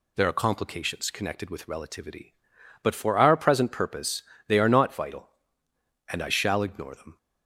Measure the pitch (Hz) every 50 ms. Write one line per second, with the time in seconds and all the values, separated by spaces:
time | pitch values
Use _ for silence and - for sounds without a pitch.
0 | _ _ _ - 98 90 80 - - 113 104 - 90 - - 87 80 - - -
1 | - - - - 104 82 78 - - 90 87 78 - - 78 82 78 - - -
2 | 76 80 80 - - _ _ _ _ _ _ _ - - - _ _ 110 - -
3 | - 107 101 101 123 147 160 160 - 151 143 127 123 117 - - 92 - - 76
4 | 71 - - - _ _ - - _ - 107 104 107 110 120 131 135 - - -
5 | 76 73 71 69 - _ _ _ _ _ _ _ _ _ _ _ _ _ _ _
6 | _ - - 85 82 69 - - - 104 98 104 104 92 - - 73 67 67 -
7 | - 80 - _ _ _ _ _ _